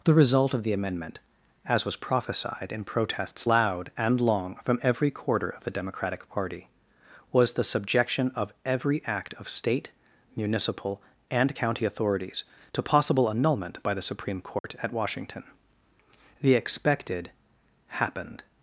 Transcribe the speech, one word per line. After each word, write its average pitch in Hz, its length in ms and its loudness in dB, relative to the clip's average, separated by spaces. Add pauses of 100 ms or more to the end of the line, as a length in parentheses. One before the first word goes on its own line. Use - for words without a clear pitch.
The 160 120 6
result 135 400 6
of 117 100 -2
the 110 80 0
amendment, 95 480 -4 (460)
as 120 180 2
was 101 140 -4
prophesied - 720 -4
in 107 140 -6
protests - 640 -2
loud 107 500 2
and 120 240 2
long 101 420 2
from 123 200 0
every 131 260 2
quarter 104 400 -2
of - 140 -12
the - 80 -6
Democratic 92 580 -6
party, 87 400 -6 (640)
was 123 200 6
the 120 100 0
subjection 120 720 0
of 104 180 -4 (100)
every 139 440 0
act 101 320 -6
of 95 100 -8
state, - 400 -2 (460)
municipal, 104 640 -2 (300)
and 131 240 2
county 117 320 -2
authorities 98 580 -2 (300)
to 123 100 -2
possible 135 480 4
annulment 110 540 0
by 104 100 0
the 95 80 -2
Supreme 98 380 -4
Court - 420 -8
at 107 100 -4
Washington. 107 520 -6 (1000)
The 135 120 8
expected 110 760 0 (560)
happened. - 580 -6 (200)